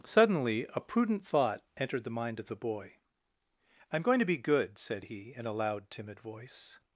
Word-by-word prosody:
Suddenly 150 Hz, -, +5 dB
a -, -, -1 dB
prudent 225 Hz, -4 st, +1 dB
thought 150 Hz, -6 st, +2 dB, 0.2 s
entered 130 Hz, -2 st, -2 dB
the 125 Hz, -, -6 dB
mind 115 Hz, -1 st, -4 dB
of 110 Hz, -, -9 dB
the -, -, -6 dB
boy. 105 Hz, -4 st, -6 dB, 0.9 s
"I'm 155 Hz, +1 st, 0 dB
going 255 Hz, +7 st, +5 dB
to 230 Hz, -, +5 dB
be 180 Hz, -4 st, +2 dB
good," 145 Hz, -10 st, +2 dB
said 100 Hz, 0 st, -4 dB
he, 110 Hz, +3 st, -12 dB
in 115 Hz, -2 st, -8 dB
a 110 Hz, -, -3 dB
loud 105 Hz, -2 st, -2 dB
timid 105 Hz, -1 st, -11 dB
voice. 110 Hz, +2 st, -8 dB
115 Hz, 190 wpm, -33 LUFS, 110-155 Hz, 0.9 s, Suddenly